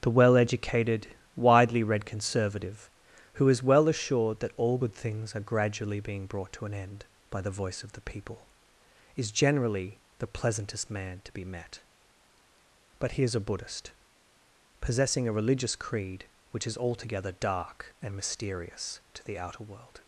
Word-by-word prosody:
The 125 +1 +5
well 125 0 +10
educated, 115 -3 +2 0.3
widely 120 -1 +7
read 105 -1 0
Conservative, 105 -3 -3 0.4
who 135 - +3
is 130 -2 +5
well 135 +4 +7
assured 115 -8 +1
that - - -5
all 120 +2 +2
good 125 -5 -2
things 110 -1 -7
are 105 +1 -8
gradually 105 -1 -1
being 100 -2 -8
brought 95 -1 -8
to - - -10
an 105 - -7
end 100 0 -11 0.2
by 100 - -6
the 100 0 -6
voice 95 -1 -5
of - - -16
the - - -15
people, - - -13 0.7
is 115 -6 -3
generally 105 -7 +2 0.2
the - - -5
pleasantest 110 -2 -3
man 95 -3 -9
to - - -17
be 95 - -10
met. 85 -3 -13 1.2
But - - -2
he 135 - 0
is 125 -2 +2
a 115 - +1
Buddhist, 100 -1 -7 0.9
possessing 130 0 +1
a 110 - 0
religious 120 +3 +1
creed 95 -5 -7 0.2
which - - -4
is 115 - -5
altogether 115 -6 -4
dark 95 - -5
and 100 - -8
mysterious 95 -3 -6
to - - -14
the - - -8
outer 90 +5 -10
world. 100 -2 -19
110 Hz, 160 wpm, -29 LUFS, 100-120 Hz, 1.2 s, well